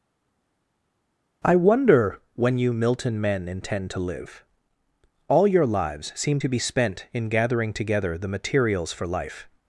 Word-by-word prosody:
I 175 - +6
wonder 200 - +5 0.2
when 125 +2 +1
you 125 0 +1
Milton 120 0 -1
men 100 -4 -2
intend 95 +1 -6
to - - -6
live. 90 -1 -8 0.8
All 180 - +5
your 185 -7 +4
lives 75 -9 -4
seem 145 -1 -1
to 140 0 -2
be 125 - 0
spent 115 -6 -1
in 115 -3 -4
gathering 115 0 0
together 105 -6 -2
the 100 +3 -7
materials 100 - -1
for - - -7
life." - - -7
115 Hz, 140 wpm, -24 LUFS, 95-125 Hz, 0.8 s, I